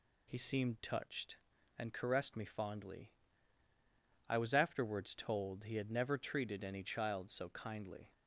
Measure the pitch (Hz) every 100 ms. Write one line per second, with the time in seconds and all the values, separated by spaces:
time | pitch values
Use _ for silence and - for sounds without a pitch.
0 | _ _ - 127 - 135 127 113 - 120
1 | - - - - _ _ _ - 120 -
2 | 123 131 - 113 101 - 104 104 95 90
3 | - _ _ _ _ _ _ _ _ _
4 | _ _ - 117 113 139 170 - 113 104
5 | 95 - - 107 98 95 104 110 104 117
6 | 127 139 - 147 113 101 98 98 92 -
7 | 107 98 95 - 90 - 113 107 95 82
8 | - _